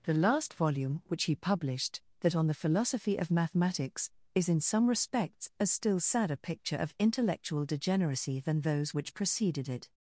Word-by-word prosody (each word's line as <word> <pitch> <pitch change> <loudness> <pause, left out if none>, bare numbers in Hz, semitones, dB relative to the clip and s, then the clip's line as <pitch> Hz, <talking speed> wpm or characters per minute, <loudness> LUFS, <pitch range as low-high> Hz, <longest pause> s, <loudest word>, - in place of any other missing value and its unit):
The 160 - 0
last 230 - +3
volume 145 -1 -1
which 170 - 0
he 155 - +1
published, 145 -7 -2 0.2
that 175 -1 +3
on 160 -1 +3
the 155 - +1
Philosophy 200 - +1
of 180 - -3
Mathematics, 170 -3 0 0.2
is 185 -2 +2
in 165 -2 +4
some 215 +9 +3
respects 240 - -1
a 205 - +2
still 195 +1 +2
sadder 180 - +2
picture 160 -1 -5
of 155 +2 -4
intellectual 215 - +1
degeneracy 145 -3 0
than 155 +3 -1
those 150 -1 -1
which 145 -1 -4
preceded 175 - 0
it. 125 -1 -7
165 Hz, 165 wpm, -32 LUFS, 150-200 Hz, 0.2 s, in